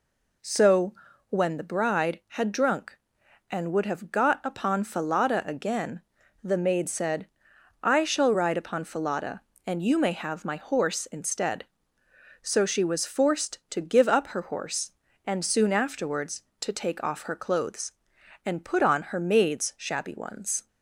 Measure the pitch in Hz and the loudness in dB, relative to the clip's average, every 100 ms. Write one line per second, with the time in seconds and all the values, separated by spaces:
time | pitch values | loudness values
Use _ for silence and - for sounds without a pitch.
0 | _ _ _ _ - - 208 185 180 - | _ _ _ _ -6 6 6 6 2 -8
1 | - _ _ 190 175 156 170 175 233 185 | -20 _ _ 0 0 -2 -4 -2 0 2
2 | 160 165 _ - 220 202 262 175 - - | 0 -4 _ -4 -2 2 0 0 -6 -20
3 | _ _ _ _ _ 190 170 185 208 175 | _ _ _ _ _ -4 0 0 0 -6
4 | 175 208 269 294 269 - 196 196 208 180 | -4 2 2 2 -4 -4 -2 0 -2 -4
5 | 156 165 254 214 - 147 190 233 147 175 | 0 2 2 0 -2 -6 -4 -4 -4 -8
6 | _ _ _ _ 185 190 180 180 175 - | _ _ _ _ -2 0 2 0 -2 -2
7 | 170 160 185 _ _ _ _ _ - 285 | -2 -2 -6 _ _ _ _ _ 2 2
8 | 320 - 269 202 175 170 - 170 160 165 | 2 2 4 4 2 0 -4 -8 -6 -4
9 | 156 143 - - _ _ - 175 190 330 | -2 -2 -4 -10 _ _ -6 -2 2 4
10 | 226 175 156 160 165 151 - 269 165 - | 2 0 -6 -6 -6 -8 -2 2 2 0
11 | - 156 - - 180 107 - _ _ _ | -8 -8 -6 -2 -2 -2 -10 _ _ _
12 | _ _ - - - 220 196 - 175 170 | _ _ -20 -14 0 2 2 2 0 0
13 | - - 277 294 - - _ - 165 233 | -2 2 2 2 -4 -8 _ -8 4 4
14 | 240 247 - 185 - - - - - _ | 6 2 0 -8 -6 -8 -6 -8 -8 _
15 | _ _ - 190 175 226 214 196 269 - | _ _ -4 -4 0 4 4 4 0 -4
16 | 156 147 143 - _ _ - 208 180 170 | -4 -4 -4 -10 _ _ -6 -4 -4 -2
17 | 160 151 - 165 - 180 131 - - _ | -4 -4 -8 -8 0 0 0 -6 -12 _
18 | _ _ - - - 175 - 359 165 147 | _ _ -20 -10 -6 -6 -2 2 4 4
19 | - 185 175 214 175 151 - _ - 151 | 0 -4 2 4 4 0 -6 _ -6 -6
20 | - - - - - - _ _ | -6 -12 -12 -10 -6 -6 _ _